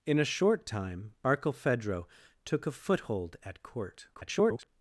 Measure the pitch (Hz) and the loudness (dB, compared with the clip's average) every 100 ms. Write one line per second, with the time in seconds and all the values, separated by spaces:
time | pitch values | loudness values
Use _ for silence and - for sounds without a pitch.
0 | - 147 143 - 196 220 - 107 92 90 | 2 2 2 2 4 2 -2 -6 -6 -8
1 | 104 _ 127 139 151 135 143 123 107 90 | -12 _ 0 2 0 -2 0 0 0 -4
2 | 87 - - _ - 147 156 - - 185 | -6 -20 -20 _ -4 -2 -2 -6 0 0
3 | - 104 85 - 98 - - 123 95 - | 0 -4 -4 -10 -14 -14 -12 -8 -8 -12
4 | - - - - 220 214 - _ | -20 -18 -6 2 2 2 -8 _